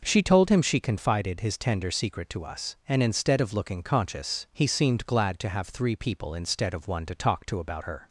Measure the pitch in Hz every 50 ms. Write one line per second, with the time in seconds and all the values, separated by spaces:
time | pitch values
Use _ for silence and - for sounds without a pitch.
0 | - - - 214 185 - 185 185 190 185 214 185 151 - - 135 - - 107 -
1 | - 127 110 104 98 95 90 87 107 110 - - - 127 110 95 90 90 - -
2 | - 104 - - 85 _ - 95 80 - - - - - - _ _ - 139 131
3 | 123 113 104 - - - 139 135 131 98 101 104 95 - 98 90 87 - 143 127
4 | 98 - - - - - - - - _ _ - 156 131 - - 151 135 123 110
5 | - - 123 117 104 95 90 - - 101 87 101 90 - - - 123 120 110 -
6 | - 123 95 _ - 76 82 85 85 - - - 117 92 87 82 - - 90 82
7 | 82 - 90 _ - 120 95 - - - - 92 82 82 85 80 - 92 78 -
8 | - _